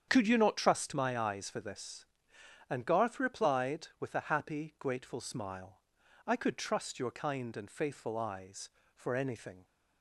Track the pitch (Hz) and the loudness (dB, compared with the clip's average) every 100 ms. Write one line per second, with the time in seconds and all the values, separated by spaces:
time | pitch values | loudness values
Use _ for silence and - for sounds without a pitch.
0 | _ 269 208 240 214 - 208 160 - 147 | _ 4 6 6 6 6 4 4 0 0
1 | 131 123 110 101 - 120 101 95 - - | 0 2 0 -2 -6 -8 -8 -10 -12 -14
2 | - _ _ - - - - 131 113 175 | -18 _ _ -20 -20 -20 -6 -4 4 4
3 | 233 - 254 - 214 131 127 160 - _ | 4 2 -4 2 2 4 0 -4 -10 _
4 | - 143 - 151 - 151 156 _ 139 127 | -4 -4 0 0 0 -8 -8 _ -4 -4
5 | - 127 - 123 98 92 95 - _ _ | -4 -8 -6 -6 -6 -8 -12 -20 _ _
6 | _ - - 247 254 - - 214 - - | _ -12 -2 0 0 -2 -2 -2 -2 -6
7 | 123 - 147 135 120 113 104 - 151 131 | -6 -2 -4 -2 -6 -8 -12 -4 -4 -4
8 | 120 110 113 95 95 98 - _ _ _ | -6 -2 -4 -6 -12 -14 -16 _ _ _
9 | 143 127 135 113 117 92 - _ _ _ | -2 0 -2 -6 -10 -14 -20 _ _ _